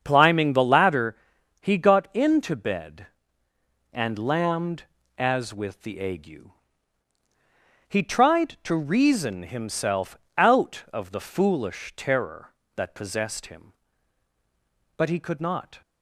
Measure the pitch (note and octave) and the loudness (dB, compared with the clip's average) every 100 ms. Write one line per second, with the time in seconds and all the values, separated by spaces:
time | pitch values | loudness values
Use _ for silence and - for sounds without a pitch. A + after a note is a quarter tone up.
0 | - C#3+ D#3+ E3 D3+ C3 B2+ C#3 F#3+ C#3+ | 4 6 8 6 2 2 4 4 4 2
1 | A2+ - _ _ _ _ - G3 G3+ G3 | -4 -8 _ _ _ _ -4 2 4 4
2 | - G#3 D4+ D#4 - C3 G#2+ F2+ D#2 D#2 | 2 -2 2 0 -2 -6 -4 -6 -8 -20
3 | F#2+ _ _ _ _ _ _ _ _ - | -20 _ _ _ _ _ _ _ _ -4
4 | A2+ G#2 A#2 D#3+ E3+ E3 E3+ E3 - _ | -4 -2 -2 0 0 -2 -6 -10 -14 _
5 | _ - B2+ C3 A2 G#2 G2+ - A2 F#2+ | _ -6 -4 -4 -6 -8 -10 -10 -14 -8
6 | F#2+ F2 D2+ D2+ F#2+ _ _ _ _ _ | -8 -8 -12 -20 -20 _ _ _ _ _
7 | _ _ _ _ _ _ _ _ _ G3+ | _ _ _ _ _ _ _ _ _ -4
8 | - - C4+ E4 E4 - - E3 C#3+ G#3+ | -2 4 4 4 -2 -6 -4 -4 0 2
9 | C#4+ B3+ C3+ F#2 F2 B2 A2 - G#2+ G2 | 4 2 -2 -8 -10 -10 -8 -4 0 0
10 | F#2 - _ - G3+ B3+ - - - A2+ | -2 -12 _ 2 4 4 0 -10 -10 -10
11 | F2+ G2 - - G3+ E3 G2+ - - - | -8 -10 -8 0 0 0 -4 -10 -16 -10
12 | - C3 F2+ D#2 - _ _ - F#2 - | -2 -2 -2 -12 -20 _ _ -8 -8 -8
13 | G2+ A2 A2 - - E2 G2+ _ _ _ | -8 -4 -6 -8 -16 -20 -20 _ _ _
14 | _ _ _ _ _ _ _ _ _ - | _ _ _ _ _ _ _ _ _ -4
15 | D#3+ E3+ - D#3 E3 F3 - - _ _ | -4 -2 -6 -6 -6 -6 -10 -20 _ _